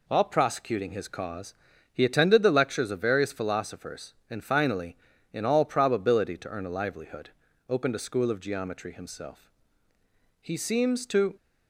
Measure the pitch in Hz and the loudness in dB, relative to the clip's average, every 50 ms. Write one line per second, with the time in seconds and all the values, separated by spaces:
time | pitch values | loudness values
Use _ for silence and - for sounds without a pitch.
0 | _ _ 131 175 202 - - 160 139 120 - - - - 117 101 95 87 92 104 | _ _ 2 2 2 2 2 2 2 2 0 -6 -6 -4 -4 -4 -4 -6 -8 -10
1 | 90 - - - 95 85 85 87 101 - _ _ _ _ _ _ _ _ _ - | -10 -10 -10 -8 -8 -8 -8 -10 -12 -16 _ _ _ _ _ _ _ _ _ 0
2 | 127 123 - 143 160 190 214 226 202 208 151 139 135 - - - 127 101 104 87 | 0 2 4 4 6 6 6 6 6 6 6 6 4 2 0 -4 -2 -2 -4 -2
3 | 113 117 131 139 139 - - - 113 104 104 107 104 - - - - 78 73 - | 0 2 2 2 2 0 -2 -4 -2 0 0 -2 -2 -4 -12 -12 -12 -12 -12 -12
4 | - - _ _ _ _ 117 104 - - 131 147 151 135 107 90 85 85 - _ | -16 -20 _ _ _ _ -12 -12 -4 0 2 2 2 2 0 -2 -4 -8 -12 _
5 | _ _ _ _ _ _ - 110 104 120 147 156 147 - - 147 135 135 123 104 | _ _ _ _ _ _ -8 -4 0 2 4 4 2 2 2 2 2 4 2 2
6 | 92 123 120 113 95 85 87 - - - - 107 95 87 87 92 101 98 - 80 | 2 4 4 4 2 0 -4 -10 -10 -10 -10 -8 -8 -6 -4 -4 -4 -4 -6 -10
7 | 80 - - 76 76 - _ _ _ _ _ _ _ - 127 127 - 135 113 101 | -14 -14 -14 -16 -16 -18 _ _ _ _ _ _ _ -4 -4 -2 -2 -2 -4 -4
8 | - - - 127 123 120 113 95 92 101 101 95 95 90 87 - - 90 82 - | -8 -4 -2 0 0 0 -2 -4 -4 -6 -4 -4 -4 -6 -8 -10 -12 -14 -12 -12
9 | 90 85 - - 80 69 69 _ _ _ _ _ _ _ _ _ _ _ _ _ | -14 -14 -12 -12 -12 -14 -14 _ _ _ _ _ _ _ _ _ _ _ _ _
10 | _ _ _ _ _ _ _ _ _ - 170 156 - - 226 233 247 254 247 240 | _ _ _ _ _ _ _ _ _ -8 -6 -6 -4 -2 0 2 2 2 0 -2
11 | - _ - 196 202 190 - _ _ _ _ _ _ | -4 _ 2 2 2 2 -2 _ _ _ _ _ _